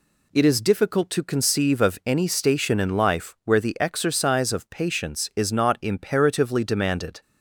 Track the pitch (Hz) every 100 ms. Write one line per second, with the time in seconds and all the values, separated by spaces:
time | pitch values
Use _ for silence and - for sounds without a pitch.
0 | _ _ _ 143 147 123 117 208 202 196
1 | 180 - - 143 - - 143 131 104 -
2 | - 139 180 - 139 143 - 107 95 95
3 | 107 85 - _ - 110 110 - 160 -
4 | 170 - 143 131 123 104 - - 170 -
5 | 82 76 - - 101 113 117 120 107 98
6 | - 135 147 143 123 123 113 104 98 90
7 | 82 - _ _